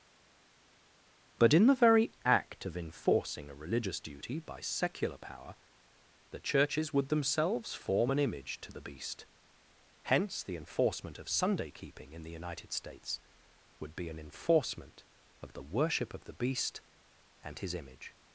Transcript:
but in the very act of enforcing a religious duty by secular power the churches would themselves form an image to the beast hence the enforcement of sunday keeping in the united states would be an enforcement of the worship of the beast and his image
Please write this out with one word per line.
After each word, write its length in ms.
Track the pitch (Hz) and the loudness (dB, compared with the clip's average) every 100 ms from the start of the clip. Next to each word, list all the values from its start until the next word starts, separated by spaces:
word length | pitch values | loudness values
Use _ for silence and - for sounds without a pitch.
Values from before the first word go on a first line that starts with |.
| _ _ _ _ _ _ _ _ _ _ - _ _ - | _ _ _ _ _ _ _ _ _ _ -20 _ _ 4
but 160 | 117 | 8
in 120 | 160 226 | 10 8
the 80 | |
very 360 | 262 233 226 226 - | 8 8 8 4 0
act 420 | 123 117 - - 95 | 4 4 2 -8 -6
of 100 | 82 | -4
enforcing 720 | 82 - - 107 - - 71 | -6 0 4 4 2 -8 -10
a 60 | |
religious 460 | 69 80 117 101 - | -10 -2 0 0 -6
duty 400 | 78 69 - 156 | -10 -10 -8 -8
by 200 | - 67 | -8 -10
secular 580 | - - 175 - 95 71 | -6 -4 -4 -2 -4 -4
power 360 | - 65 67 - _ _ _ _ _ _ _ | -12 -12 -14 -16 _ _ _ _ _ _ _
the 100 | 76 | -10
churches 520 | - 139 147 - 156 | 0 2 2 0 0
would 160 | 139 135 | 0 2
themselves 680 | 151 139 - 165 240 - | 0 2 0 0 0 -4
form 380 | - - 98 123 | -8 0 2 4
an 80 | 139 | 2
image 420 | 139 73 65 - | 0 -2 -8 -12
to 100 | - | -10
the 80 | - | -12
beast 460 | - 69 - - - _ _ _ _ _ _ _ | -12 -10 -10 -12 -16 _ _ _ _ _ _ _
hence 380 | - 139 202 - | 2 2 2 -6
the 140 | - 85 | -6 -8
enforcement 640 | 78 - 120 - 85 80 | -4 2 2 0 -8 -10
of 100 | 78 | -4
sunday 420 | - 190 196 78 | 0 2 0 -4
keeping 440 | - 95 - 71 | -8 -12 -12 -14
in 80 | 82 | -10
the 100 | 80 | -8
united 400 | 82 87 85 - | -8 -8 -8 -8
states 480 | - - 71 - - - - - _ _ _ | -8 -8 -12 -10 -10 -10 -20 -20 _ _ _
would 140 | 82 | -10
be 140 | - 85 | -6 -6
an 100 | 80 | -6
enforcement 840 | 78 - - 165 - - 69 - - _ _ _ | -10 -6 4 4 4 -8 -12 -20 -20 _ _ _
of 100 | 73 | -12
the 100 | 69 | -12
worship 520 | 69 101 160 - 123 | -4 0 0 0 -4
of 100 | - | -6
the 80 | - | -12
beast 480 | 80 127 127 - - - _ _ _ _ _ | -4 -2 0 -4 -6 -20 _ _ _ _ _
and 140 | 78 - | -12 -6
his 160 | 92 | -4
image 400 | 85 67 65 - - _ | -4 -8 -14 -18 -18 _